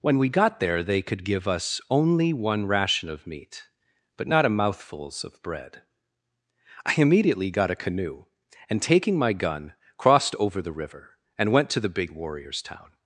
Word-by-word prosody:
When 145 -2 +3
we 135 -1 +2
got 210 +10 +2
there, 85 0 0
they 95 0 -1
could 95 -2 -6
give 100 0 -3
us 90 -2 -1
only 165 +4 +3
one 110 -5 -2
ration 100 -3 +1
of 80 +1 -12
meat, 75 -4 -14 0.5
but - - -7
not 160 0 +4
a - - +3
mouthfuls 105 -9 -4
of - - -17
bread. - - -11 1.0
I - - +1
immediately 150 - +4
got 100 0 +1
a 90 - -2
canoe, 95 -1 -6 0.4
and 110 - -2
taking 180 +3 +3
my 120 -7 +2
gun, 75 -5 -5 0.2
crossed - - +5
over 100 -2 -1
the 85 -2 -7
river, 80 -1 -13 0.2
and 105 0 +1
went 140 +3 +4
to - - +1
the 105 -4 -3
Big 85 -1 -4
Warrior's 75 -2 -8
town. - - -16
100 Hz, 180 wpm, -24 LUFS, 85-135 Hz, 1.0 s, crossed